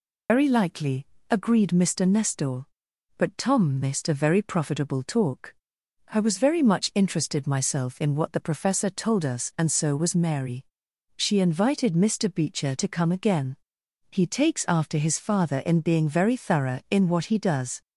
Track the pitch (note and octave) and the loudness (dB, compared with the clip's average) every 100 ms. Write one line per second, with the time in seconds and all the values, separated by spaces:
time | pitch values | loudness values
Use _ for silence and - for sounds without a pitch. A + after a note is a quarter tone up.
0 | _ _ - A#3+ D4 A#3+ F3+ - D3 C3 | _ _ 0 2 4 2 0 -2 -4 -4
1 | - - _ G#3+ A3+ A#3 G3 F3 F3+ - | -8 -20 _ -2 2 2 4 4 2 2
2 | F#3 G#3 G#3 - C#3 B2+ C#3 _ _ _ | 2 2 0 -4 -4 -4 -10 _ _ _
3 | _ - F3+ - A3+ C4+ D#3+ C3+ C3+ C#3+ | _ -4 -4 -2 0 2 2 0 -2 -4
4 | - C#3 D3+ F#3 - F3 D3 D3+ C#3+ C3+ | -4 0 2 2 0 -4 -2 -4 -2 -4
5 | - A#3 F3 - - _ _ _ _ _ | -2 -2 -2 -4 -14 _ _ _ _ _
6 | _ A3 A3 F#3+ C4+ E4+ B3+ F3+ - - | _ 0 0 2 0 4 2 2 0 0
7 | F#3+ E3 - D#3 C#3 C#3 C3+ D3 B2+ - | 0 0 -2 -4 -2 -2 -2 -2 -4 -2
8 | D3+ C#3+ D#3+ C3 - C#3+ F#3+ F#3+ G3+ - | -2 0 -2 -4 -4 -2 -2 -2 -4 -4
9 | A3 A3 D3 A#2+ - - D#3+ - D3+ C#3+ | -2 0 0 -4 -6 -2 -2 0 0 0
10 | E3+ F3 E3+ D3 C3 B2 _ _ _ _ | 0 0 0 -2 -6 -8 _ _ _ _
11 | _ - - G3+ F3+ D#3+ A3 D4 A#3 E3 | _ -8 0 2 2 2 0 2 0 2
12 | G#3+ - G#3 - D3+ - C#3 C3 F#3+ - | 2 0 -4 -2 -2 -2 -4 -2 -4 -2
13 | E3+ F#3 A3 E3+ C3 C3+ _ _ _ _ | -2 0 0 0 -2 -8 _ _ _ _
14 | _ - F3 - D#4 - - E3 D3+ D#3 | _ -2 0 2 0 0 0 0 0 -2
15 | D#3 - - G#3 E3+ C3+ - E3 D#3+ E3 | 0 -2 -2 0 0 0 0 0 2 2
16 | D#3 D#3+ G3+ B3+ - E3 C3 B2+ _ G3+ | 2 2 0 0 0 0 0 -4 _ 2
17 | F#3 F3 - A3 G3 C#3+ B2+ - _ | 2 0 0 0 0 0 -4 -10 _